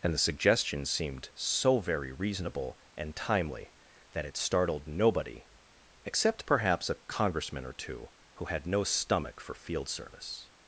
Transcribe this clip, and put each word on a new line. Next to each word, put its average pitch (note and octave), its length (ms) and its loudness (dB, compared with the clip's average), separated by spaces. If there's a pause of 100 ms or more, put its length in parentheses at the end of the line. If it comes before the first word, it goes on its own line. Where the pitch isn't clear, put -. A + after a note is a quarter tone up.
And E2+ 100 2
the D2+ 120 2
suggestion D#2+ 600 2
seemed C#2 500 -4
so - 440 4
very D#2 320 -2
reasonable D#2+ 680 -4 (200)
and D#2 180 -6
timely D#2+ 560 -2 (420)
that D2 120 -2
it C#2+ 120 -8
startled E2+ 500 2
nobody, D#2 580 2 (600)
except - 420 0
perhaps G#2 420 4
a E2+ 180 0
congressman D#2 580 0
or B1+ 80 -8
two - 360 -10 (260)
who F2+ 100 -6
had D#2 200 -4
no G2 180 2
stomach - 580 0
for - 140 -10
field D2 340 -4
service. - 600 -12 (200)